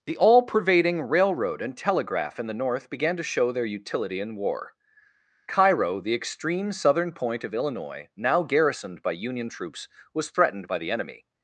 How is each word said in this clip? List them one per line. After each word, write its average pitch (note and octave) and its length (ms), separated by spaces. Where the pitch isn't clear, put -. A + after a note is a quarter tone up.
The D#3+ 100
all A3+ 240
pervading F3 640
railroad B2+ 580
and B2 160
telegraph F#2+ 640
in A2+ 80
the A2 80
North B2 340
began D3+ 280
to E3+ 60
show B2 280
their B2 160
utility G2+ 520
in G#2+ 160
war. G2 380
Cairo, A2+ 540
the G#2+ 140
extreme F3 560
southern E3+ 400
point A#2+ 320
of G2+ 100
Illinois, F2+ 640
now B2+ 260
garrisoned C3+ 600
by F2+ 80
Union A#2 360
troops, - 400
was D#3 200
threatened G2+ 360
by F#2 120
the E2 120
enemy. D#2+ 360